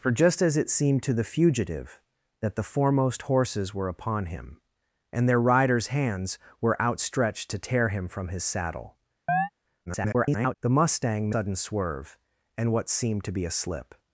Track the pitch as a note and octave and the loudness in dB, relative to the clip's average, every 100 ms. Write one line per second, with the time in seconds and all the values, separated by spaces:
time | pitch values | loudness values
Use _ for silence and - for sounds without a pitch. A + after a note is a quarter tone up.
0 | C3 A#2 E3+ - F3 D3 - - C#3+ C#3 | 0 4 4 6 2 2 0 2 4 2
1 | - A#2 A2 - E3+ A#2 F2+ D2+ B1 - | 2 0 0 4 4 4 -2 -4 -8 -18
2 | _ _ _ _ G#2+ - G#2 C#3+ C#3 C#3 | _ _ _ _ -4 -2 -4 2 4 4
3 | C3 - - C3 B2+ G#2 F#2+ G2 F#2+ F2 | 2 0 0 2 2 -2 -4 -4 -4 -4
4 | A2+ G#2+ F2 E2 - C2+ _ _ _ _ | -4 -4 -4 -8 -12 -18 _ _ _ _
5 | _ - B2 B2 A#2+ B2+ C3+ A#2+ G#2+ C#3 | _ 0 2 4 4 4 4 2 0 -2
6 | C3 F#2+ F#2 - - _ A#2 - A#2+ A2+ | 0 -2 -4 -8 -16 _ -2 0 0 -2
7 | - - A2+ - - G2+ - B2+ A2+ G2+ | -4 0 -2 -2 -8 -8 -2 0 2 0
8 | F2+ - F2+ F2+ - G#2 E2+ C#2+ A1 _ | -4 -6 -6 -4 -4 -2 -4 -6 -14 _
9 | _ _ - - G5 _ _ _ - F2 | _ _ -2 0 0 _ _ _ -10 -4
10 | G#2+ A#2+ A#2+ G#2+ B2+ - A#2+ C3+ E3 - | 0 0 0 0 -2 -2 0 2 2 0
11 | B2 G#2+ G#2+ A2+ G2+ F#2 - G#2+ F2 C#2 | -2 -2 0 -2 -2 -4 -4 -2 -2 -6
12 | C#2 - _ _ _ - A#2 A2+ - - | -12 -20 _ _ _ -4 0 0 0 -2
13 | A#2 G#2 - F#2+ E2+ - - D#2 - - | -2 -4 -4 -4 -4 -4 -4 -8 -10 -20
14 | _ | _